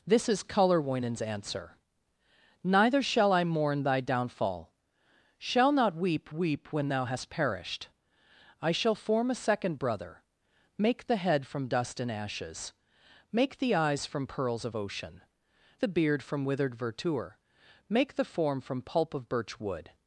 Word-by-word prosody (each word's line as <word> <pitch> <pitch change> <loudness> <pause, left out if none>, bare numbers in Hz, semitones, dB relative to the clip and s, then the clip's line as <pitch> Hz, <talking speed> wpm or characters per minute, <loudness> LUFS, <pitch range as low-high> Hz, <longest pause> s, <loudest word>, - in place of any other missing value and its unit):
This 230 +3 +5
is 210 -6 +2
Kullerwoinen's 135 - +2
answer: 110 -2 -6 0.9
"Neither 210 +9 +6
shall 210 -3 +5
I 180 -1 +5
mourn 150 -4 +1
thy 135 -2 +2
downfall, 125 - -2 0.6
Shall 255 +3 +4
not 245 -8 +4
weep 160 -3 -2
weep 155 -2 -2
when 145 -2 -1
thou 135 -2 0
hast 125 -2 -5
perished; - - -3 0.7
I 160 +2 +2
shall 220 +6 +3
form 225 +5 +1
a 255 - 0
second 205 - 0
brother, 115 -6 -4 0.6
Make 225 +4 +1
the 240 -2 +3
head 165 -8 +2
from 135 0 -5
dust 125 0 -1
and 120 -1 -3
ashes, 105 -1 -7 0.6
Make 255 +4 +2
the 255 -6 +2
eyes 150 -6 +2
from 145 -3 -5
pearls 120 -3 -3
of 120 -2 -6
ocean, 100 -2 -7 0.6
The - - +2
beard 155 -6 +2
from 140 +3 -4
withered 135 -2 0
verdure, 120 +7 -4 0.5
Make 255 +6 +2
the 270 - +1
form 145 - -1
from 130 0 -5
pulp 160 +5 -1
of 135 -6 -7
birch 120 -5 -4
wood." - - -7
150 Hz, 150 wpm, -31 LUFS, 125-195 Hz, 0.9 s, Neither